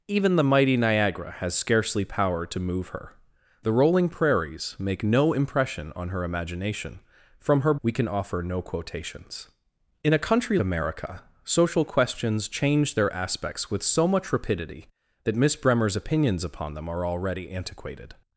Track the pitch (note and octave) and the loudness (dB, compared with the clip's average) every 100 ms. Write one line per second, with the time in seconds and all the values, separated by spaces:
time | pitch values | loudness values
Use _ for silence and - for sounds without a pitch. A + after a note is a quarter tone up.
0 | - G3+ G3 F3 C#3 C#3 C3+ B2+ A2+ G#2+ | 0 2 4 4 6 6 6 4 4 4
1 | G#2 E2+ D#2+ - F2+ - - A2+ - G#2+ | 2 0 -10 -6 -4 -4 2 2 2 -2
2 | G2 - F#2+ E2+ F2 F#2 F2+ F2+ F2+ - | -2 0 0 0 -4 -4 -2 -4 -4 -10
3 | - - _ _ _ _ A2 A2+ D3+ F3+ | -12 -20 _ _ _ _ 0 4 4 4
4 | F3 - D#3 G#2 D#2 D#2 - - G2 F#2+ | 2 2 2 2 0 -8 -10 -6 -4 0
5 | G#2+ A#2+ D#3 C3+ C#3+ C#3+ C3 - D#2 - | 2 4 4 2 0 0 -2 -4 -10 -8
6 | F2 F#2 F2 F2 E2+ F2 G2+ G2+ - - | -6 -4 -4 -4 -6 -4 -4 -6 -10 -14
7 | _ _ _ _ - C#3+ D3 C#3+ A#2 A#2 | _ _ _ _ 0 2 2 2 0 0
8 | A2+ G2+ F#2+ F2+ F2 F2+ - E2+ - E2 | -2 -2 -2 -4 -2 -4 -4 -8 -6 -10
9 | - - - - - _ _ _ _ _ | -10 -14 -16 -16 -16 _ _ _ _ _
10 | D3+ D#3 - A3+ - G3 F#2 E2+ D#2 - | 2 2 2 0 2 0 2 0 -2 -4
11 | - F2+ - _ - - E3+ F3 D3+ - | -10 -12 -16 _ -2 2 4 2 2 2
12 | B2 - A#2 G#2+ G2+ - C#3+ D3 C#3+ - | 2 0 -2 -2 -2 -2 2 4 2 2
13 | G#2 F#2 F#2 - - - - G2+ - - | 0 0 -6 -4 -6 -8 -4 -4 0 0
14 | E3+ F#3+ - B2 - F#2+ D#2+ D2+ - _ | 2 0 0 -4 0 -4 -4 -12 -16 _
15 | _ _ - A2 C#3+ - C3 A#2+ A2 F#2+ | _ _ -2 2 2 2 2 4 2 0
16 | - D#3 C#3+ F2+ F2 - D2+ D2 E2 E2+ | 0 2 2 0 -4 -6 -8 -6 -6 -4
17 | F2 F2 F#2+ F2+ E2+ F#2 F#2 - - C2+ | -2 -2 -4 -4 -6 -8 -8 -10 -12 -12
18 | - - _ | -16 -20 _